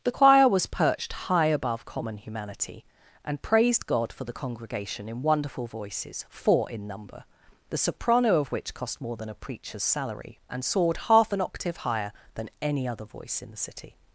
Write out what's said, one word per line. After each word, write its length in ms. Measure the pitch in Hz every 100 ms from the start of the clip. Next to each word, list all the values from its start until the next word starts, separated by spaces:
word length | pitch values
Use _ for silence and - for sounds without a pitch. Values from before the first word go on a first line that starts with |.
The 80 | -
choir 380 | - 269 269 262
was 180 | 190 -
perched 460 | - 156 - -
high 360 | - - 180 156
above 360 | 147 127 117
common 320 | - 135 117 104
humanity, 680 | 110 110 104 98 - 95 _ _ _ _ -
and 160 | 147
praised 440 | - 220 240 233 -
God 280 | 123 117
for 100 | -
the 80 | 120
congregation 760 | - 131 117 113 107 101 - 104
in 140 | 117
wonderful 440 | 147 151 143 - 120
voices, 580 | 113 101 - 104 - -
four 400 | - - 156 107
in 160 | 110 104
number, 380 | 101 101 - - _ - _ _
the 80 | 147
soprano 640 | - - - 240 247 165
of 120 | 139
which 220 | 117 -
cost 280 | - 131 -
more 140 | 120 117
than 140 | 110
a 40 |
preacher's 500 | 107 - 120 - 101
salary, 540 | - 147 131 110 - - _
and 160 | 131
soared 340 | - 202 170 165 -
half 260 | 226 214
an 80 | 196
octave 380 | 185 - 175 -
higher 340 | 123 113 104 - -
than 160 | - 110 _
any 260 | 147 143 127
other 200 | 110 107
voice 360 | - - -
in 100 | 104
the 120 | 113
city. 320 | - - - _ _